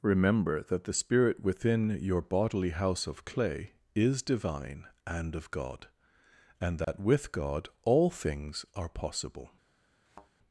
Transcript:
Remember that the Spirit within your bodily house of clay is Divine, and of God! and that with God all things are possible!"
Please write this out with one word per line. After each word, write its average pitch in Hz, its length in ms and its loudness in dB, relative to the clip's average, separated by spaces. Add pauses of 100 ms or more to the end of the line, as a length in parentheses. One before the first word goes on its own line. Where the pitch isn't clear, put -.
Remember 95 600 4
that 90 220 -4
the 101 80 -4
Spirit - 480 2
within 110 480 2 (120)
your 90 200 2
bodily 92 500 0
house 92 340 -2
of - 180 -8
clay 104 500 -4 (200)
is 120 300 2
Divine, 76 640 -4 (180)
and 82 300 -4
of 80 160 -8
God! 65 380 -6 (720)
and 87 200 0
that 80 200 -2
with 117 320 2
God 73 380 -4 (140)
all 156 260 6
things 73 560 -6 (100)
are 87 140 -6
possible!" - 600 -8 (1000)